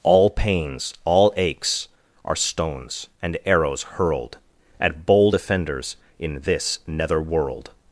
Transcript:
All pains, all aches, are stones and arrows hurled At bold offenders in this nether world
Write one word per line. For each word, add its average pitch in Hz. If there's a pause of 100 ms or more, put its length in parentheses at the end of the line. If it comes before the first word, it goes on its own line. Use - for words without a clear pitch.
All 95
pains, 80 (120)
all 95
aches, - (380)
are 80
stones 71 (140)
and 85
arrows 78
hurled 73 (420)
At 80
bold 101
offenders 80 (240)
in 73
this -
nether 80
world 76 (200)